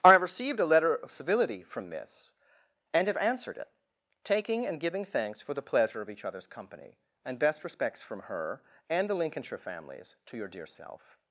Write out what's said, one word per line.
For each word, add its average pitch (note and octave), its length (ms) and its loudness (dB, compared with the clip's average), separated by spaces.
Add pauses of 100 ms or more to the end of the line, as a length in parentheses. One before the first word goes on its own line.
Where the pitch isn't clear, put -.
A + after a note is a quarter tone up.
I F#3 100 12
have F#3 100 8
received B3 360 -4
a F3+ 60 4
letter D#3+ 300 6
of - 160 -10
civility D3 500 -2
from F#2+ 260 -10
Miss, D#2 440 -12 (600)
and F3+ 160 2
have G3+ 100 -2
answered A#3 400 -2
it, - 100 -10 (560)
taking A3+ 420 0
and E3 140 -4
giving E3+ 260 -4
thanks A2 360 -4
for - 120 -8
the C3+ 80 -4
pleasure A2+ 400 2
of G#2 80 -10
each G#2 160 -14
other's F#2+ 220 -8
company, - 500 -16 (260)
and C3 140 -8
best D3+ 260 0
respects C3+ 380 -4
from G2+ 200 -10
her, F2+ 420 -6 (260)
and F3+ 180 0
the G3+ 80 0
Lincolnshire D3+ 440 -4
families, D#2+ 560 -12 (100)
to - 120 -12
your G#2 100 -6
dear F#2 180 -12
self. - 540 -18 (120)